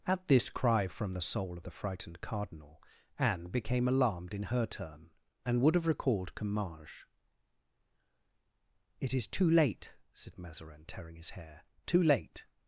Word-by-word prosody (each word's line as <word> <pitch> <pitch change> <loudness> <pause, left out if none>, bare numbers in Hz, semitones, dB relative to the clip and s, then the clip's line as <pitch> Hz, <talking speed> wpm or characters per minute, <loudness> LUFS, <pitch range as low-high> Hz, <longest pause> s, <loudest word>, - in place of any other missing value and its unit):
At 185 0 0
this 130 -4 +8
cry 115 -6 +2
from 95 +2 -5
the 90 - -5
soul 90 +1 +3
of 85 - -13
the - - -8
frightened 95 -4 -7
cardinal, 80 -8 -8 0.4
Anne 85 +1 0
became 125 +4 0
alarmed 110 -9 +1
in 100 0 -4
her 120 +1 0
turn 80 -6 -8 0.3
and 120 0 +1
would 155 +5 +5
have 170 -2 +2
recalled 120 - 0
Comminges. 100 -7 -6 1.9
"It 130 -1 -2
is 125 -5 +3
too 180 - +3
late," 160 -8 +3 0.2
said - - -8
Mazarin, 80 -3 -12
tearing 80 0 -9
his 80 0 -1
hair, 80 -4 -15 0.2
"too 175 +1 +5
late!" 145 -7 +1
105 Hz, 150 wpm, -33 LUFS, 85-125 Hz, 1.9 s, this